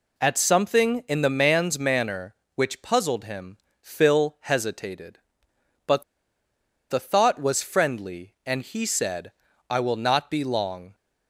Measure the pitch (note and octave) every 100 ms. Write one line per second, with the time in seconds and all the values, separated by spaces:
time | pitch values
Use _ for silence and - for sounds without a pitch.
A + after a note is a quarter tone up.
0 | _ _ C#3 - - F3+ G3+ A3+ A3+ A#3+
1 | - D3 C#3 C3+ C#3+ D#3+ F3 C#3+ C#3 C3
2 | A2 F#2+ F#2 _ _ - C3 - - A#3+
3 | E3+ A#2+ G2 G2+ F#2 G2+ _ _ - -
4 | D3+ D3 D3+ _ - C#3 A2 - G2+ F#2
5 | E2+ _ _ _ _ _ _ _ - C#3+
6 | - _ _ _ _ _ _ _ _ B2+
7 | - G3 A#3 F3+ C#3 C3+ - F#3+ D3+ A#2
8 | F#2+ F2 F#2 _ - C3 B2+ A3 A3 -
9 | G2+ F2 E2+ _ _ _ _ B2 B2 A2+
10 | B2 C#3 - D#3 C3+ A#2 G2 F#2 F2+ G#2
11 | _ _